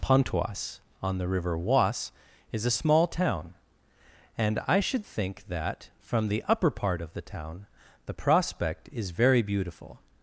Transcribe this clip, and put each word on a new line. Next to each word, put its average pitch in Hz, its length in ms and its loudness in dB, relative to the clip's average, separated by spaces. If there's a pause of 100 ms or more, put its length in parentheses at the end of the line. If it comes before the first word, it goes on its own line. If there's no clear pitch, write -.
Pontoise, 113 760 0 (220)
on 95 180 0
the 90 80 0
River 90 280 0
Oise, 101 560 0 (400)
is 107 140 -4
a 120 60 2
small 156 360 2
town; 87 460 -2 (840)
and 107 300 0
I 170 120 4
should 208 260 -2
think - 440 -4
that, 87 420 -4 (120)
from 110 280 0
the 104 180 0
upper - 240 2
part 90 300 -2
of 82 120 -8
the 87 80 -6
town, 82 460 -10 (380)
the - 80 -6
prospect - 800 0
is 101 180 -4
very 120 320 4
beautiful. 101 580 -4 (220)